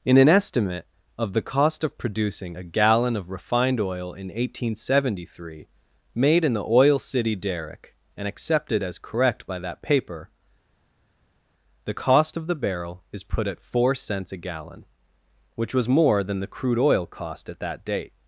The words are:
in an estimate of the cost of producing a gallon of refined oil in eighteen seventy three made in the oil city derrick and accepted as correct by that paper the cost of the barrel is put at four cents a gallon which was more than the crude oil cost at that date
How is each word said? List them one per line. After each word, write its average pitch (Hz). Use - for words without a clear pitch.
in 131
an 135
estimate 104
of 104
the 104
cost 143
of 147
producing 101
a 92
gallon 110
of 90
refined 120
oil 90
in 95
eighteen 120
seventy 127
three 80
made 156
in 131
the 107
oil 135
city 113
derrick 87
and 101
accepted 123
as 90
correct -
by 92
that 87
paper 92
the 107
cost 139
of 160
the 170
barrel 90
is 101
put -
at 95
four 127
cents 98
a 95
gallon 80
which 113
was 123
more 123
than 98
the 95
crude 120
oil 120
cost -
at 87
that 82
date 101